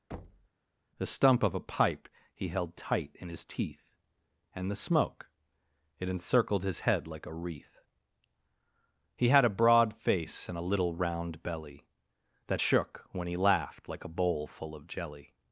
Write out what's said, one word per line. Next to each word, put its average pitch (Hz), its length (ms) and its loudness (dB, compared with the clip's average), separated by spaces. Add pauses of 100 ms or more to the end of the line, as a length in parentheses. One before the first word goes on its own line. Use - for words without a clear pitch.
(960)
The 117 80 -2
stump 127 360 4
of 95 140 2
a 90 40 0
pipe - 480 0 (260)
he 92 140 -4
held 87 280 -4
tight 87 420 -4
in 90 100 -10
his 85 180 -8
teeth, - 500 -8 (580)
And 95 180 -4
the 101 60 -4
smoke, - 540 -2 (720)
it 92 80 -4
encircled 95 560 0
his 95 160 -2
head 85 260 0
like 80 200 -10
a 82 80 -8
wreath. 82 440 -8 (1400)
He 120 120 2
had 135 160 6
a 117 60 4
broad 113 440 4
face 90 540 -2
and 90 80 -6
a 87 140 -4
little 90 260 0
round 85 480 -4
belly, 78 420 -8 (640)
That 92 140 0
shook, - 520 0
when 87 160 -4
he 87 80 -2
laughed, 90 540 0
like 80 160 -10
a 82 100 -10
bowl 85 320 0
full 78 280 -10
of 76 120 -14
jelly. 73 480 -10 (160)